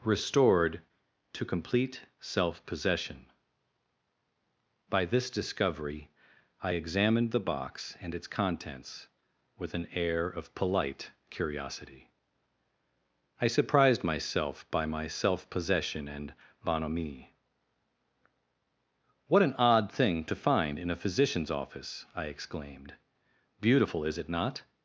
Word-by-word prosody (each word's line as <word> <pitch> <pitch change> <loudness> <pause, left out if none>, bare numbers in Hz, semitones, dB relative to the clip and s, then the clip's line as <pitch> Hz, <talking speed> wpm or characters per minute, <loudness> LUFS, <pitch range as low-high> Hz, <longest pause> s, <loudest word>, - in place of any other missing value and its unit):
Restored 105 - +4 0.5
to - - -4
complete 125 +9 -1 0.2
self - - -1
possession 65 -1 -2 1.6
by 95 -2 +3
this 125 +7 +1
discovery, 75 - -3 0.5
I 90 - -2
examined 100 +7 +2
the 120 - +3
box 70 -8 -5
and 85 -1 -7
its 85 - -8
contents - - -4 0.5
with - - -7
an 85 -1 -4
air 85 0 0
of 85 -2 -10
polite 90 -8 -1 0.2
curiosity. 70 -2 -6 1.3
I - - +4
surprised 135 -7 +5
myself 80 -4 -2
by 80 - +1
my 80 0 -3
self 90 +2 0
possession 75 -4 -1
and 75 0 -10 0.3
bonhomie. 80 -3 -3 1.9
"What 195 +7 +8
an 140 -9 +3
odd 115 -5 +6
thing 80 -3 +2
to - - -3
find 75 -2 +2
in 90 0 -4
a 85 - -1
physician's 90 - +1
office!" 70 -2 -6
I - - -4
exclaimed. 70 -1 -10 0.7
"Beautiful, 120 - +4
is 80 +2 -2
it - - -6
not? 85 0 -2
85 Hz, 110 wpm, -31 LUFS, 75-105 Hz, 1.9 s, What